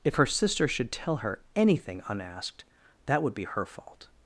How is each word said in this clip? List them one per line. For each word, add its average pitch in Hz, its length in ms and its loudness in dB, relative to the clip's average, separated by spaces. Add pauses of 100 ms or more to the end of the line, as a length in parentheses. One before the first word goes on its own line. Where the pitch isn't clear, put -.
If 143 120 2
her 143 100 8
sister - 420 0
should - 240 -2
tell - 260 -2
her 104 240 -4 (140)
anything 175 520 2
unasked, 90 580 -8 (400)
that 147 180 2
would 127 100 0
be 98 100 -6
her 95 220 -4
fault. - 440 -18 (160)